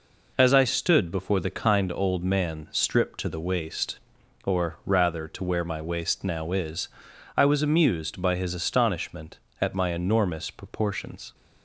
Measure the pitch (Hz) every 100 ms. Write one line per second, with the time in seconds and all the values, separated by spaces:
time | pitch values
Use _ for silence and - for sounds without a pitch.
0 | _ _ _ - 127 135 127 - - 160
1 | 87 92 - 101 90 - 117 101 95 -
2 | 95 92 90 98 87 78 76 - - -
3 | - - 92 80 85 92 80 - - -
4 | _ _ _ _ - 92 85 80 - 95
5 | 87 82 80 - 90 87 85 78 80 85
6 | 80 - 95 82 80 95 80 92 - -
7 | - - - - 143 143 147 160 147 85
8 | 78 - 92 90 92 87 - 131 117 87
9 | - 82 78 - _ _ 98 95 90 85
10 | 87 113 95 80 - - 95 - 104 95
11 | - - - _ _ _